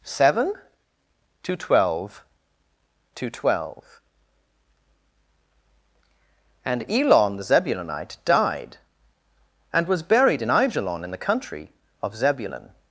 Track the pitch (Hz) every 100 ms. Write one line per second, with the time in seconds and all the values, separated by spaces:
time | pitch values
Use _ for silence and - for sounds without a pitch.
0 | - - 139 180 320 427 _ _ _ _
1 | _ _ _ _ - 180 - 120 95 82
2 | 101 - _ _ _ _ _ _ _ _
3 | _ - 123 - 135 95 80 - _ -
4 | _ _ _ _ _ _ _ _ _ _
5 | _ _ _ _ _ _ _ _ _ _
6 | _ _ _ _ _ _ 127 123 113 226
7 | 294 135 104 98 95 143 180 95 82 76
8 | 82 - - 139 208 73 60 - _ _
9 | _ _ _ _ _ _ _ 165 170 180
10 | - 226 262 139 113 147 254 147 95 85
11 | 90 92 - 240 - 78 78 _ _ _
12 | 104 110 135 135 98 64 - _ _